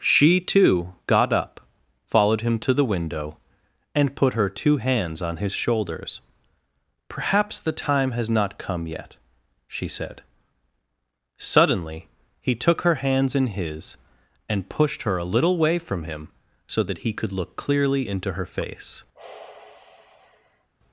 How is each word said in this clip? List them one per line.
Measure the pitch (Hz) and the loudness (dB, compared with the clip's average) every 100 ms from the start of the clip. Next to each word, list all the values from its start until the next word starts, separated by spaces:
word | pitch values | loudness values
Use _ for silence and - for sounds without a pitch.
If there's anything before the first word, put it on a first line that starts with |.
She, | - - 151 180 | 2 4 6 4
too, | - 196 180 90 90 - | 2 4 6 4 -2 -12
got | - 107 123 | 2 2 4
up, | 107 - - _ _ _ _ _ | 0 -2 -12 _ _ _ _ _
followed | 113 104 110 | 4 4 2
him | 117 113 | 0 0
to | - | 0
the | 131 | 0
window | 127 92 82 78 76 - _ _ _ _ _ | 2 0 -2 -4 -6 -10 _ _ _ _ _
and | 147 143 | 0 0
put | - 131 | 2 2
her | 110 98 | 2 -2
two | - 147 147 | 0 0 2
hands | 120 123 87 80 | 0 0 -2 -4
on | 85 82 | -4 -2
his | 101 | -4
shoulders. | - - 113 95 82 - - _ _ _ _ _ _ _ _ _ | -2 -2 0 -2 -6 -4 -4 _ _ _ _ _ _ _ _ _
Perhaps | - - 202 208 - | -6 0 0 0 -4
the | 160 | -4
time | 156 - 139 131 | -4 -2 0 0
has | 120 113 | -2 0
not | 113 101 - | 0 0 -4
come | - 90 82 | -6 -4 -4
yet," | 76 - - _ _ _ _ _ | -8 -10 -20 _ _ _ _ _
she | - 87 | -8 -4
said. | - 80 - _ _ _ _ _ _ _ _ _ _ _ _ | -4 -6 -10 _ _ _ _ _ _ _ _ _ _ _ _
Suddenly | - - 165 104 80 80 - _ _ _ | 2 4 4 2 -4 -10 -14 _ _ _
he | - | -4
took | 117 - 165 | 0 2 2
her | 175 | 2
hands | 151 139 135 135 | 0 0 2 2
in | 135 127 | 2 0
his | 98 82 78 - - _ _ _ _ - | -2 -4 -6 -10 -14 _ _ _ _ -4
and | 104 - | -4 -4
pushed | - 151 - | 0 0 0
her | 113 92 | -2 -2
a | |
little | 87 110 165 180 | 0 2 2 2
way | 156 175 | 2 0
from | - 87 | -2 -6
him, | 78 78 78 _ _ _ | -4 -8 -12 _ _ _
so | - - | -6 -4
that | 92 90 | -2 -2
he | 113 | -4
could | 107 104 | -4 -4
look | 92 85 | -4 -6
clearly | - - 143 139 139 120 | -6 -2 0 2 0 -2
into | 98 98 | -4 -4
her | 87 | -4
face. | 90 - 87 - - - - - - - - - - - - - - _ _ _ _ _ _ _ _ | -6 -4 -6 -8 -12 -12 -16 -20 -18 -18 -18 -20 -20 -20 -20 -20 -20 _ _ _ _ _ _ _ _